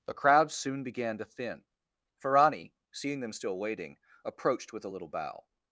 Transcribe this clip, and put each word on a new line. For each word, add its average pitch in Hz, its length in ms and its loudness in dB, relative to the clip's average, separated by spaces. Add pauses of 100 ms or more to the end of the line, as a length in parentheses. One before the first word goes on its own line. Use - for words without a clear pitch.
The - 60 -8
crowd 151 380 6
soon 139 320 -4
began 117 340 -4
to 104 80 -8
thin. 110 380 -8 (540)
Ferrani, 139 560 4 (180)
seeing 143 280 -4
them 113 140 -6
still 101 260 -4
waiting, 98 380 -6 (280)
approached - 480 -2
with 107 120 -10
a 101 40 -8
little 92 200 -10
bow. 73 380 -8 (260)